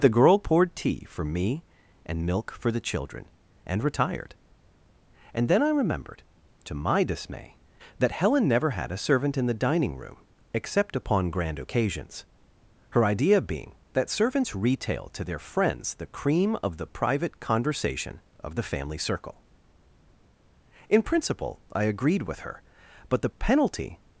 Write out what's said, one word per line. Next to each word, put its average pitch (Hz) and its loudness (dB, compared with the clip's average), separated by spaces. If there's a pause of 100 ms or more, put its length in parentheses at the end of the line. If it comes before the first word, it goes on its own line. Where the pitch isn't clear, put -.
The 135 8
girl 135 6
poured 175 2
tea - -4
for - -8
me 90 -2 (400)
and 82 -4
milk 90 0
for - -2
the 113 -4
children, 69 -8 (380)
and 101 -2
retired; 131 -2 (960)
and 117 0
then 185 4
I 294 2
remembered, 202 -2 (400)
to - -8
my 98 0
dismay, - -6 (400)
that - 0
Helen 233 4
never 131 4
had 87 -4
a 95 -4
servant 139 2
in 127 0
the 117 0
dining 131 0
room 58 -14 (300)
except - -2
upon 95 2
grand 80 -2
occasions, 92 -4 (680)
her 117 6
idea 139 4
being 82 -8 (180)
that 127 0
servants 254 0
retail 104 0
to - -8
their 82 -4
friends 87 -2
the - -12
cream 185 0
of 87 -2
the 78 -6
private 135 -2
conversation 117 -2 (220)
of 82 -10
the 95 -2
family 73 -4
circle. - -6 (1500)
In 220 6
principle - -2 (120)
I 104 0
agreed 127 2
with 80 -6
her, - -12 (440)
but 123 0
the 123 0
penalty - 0 (180)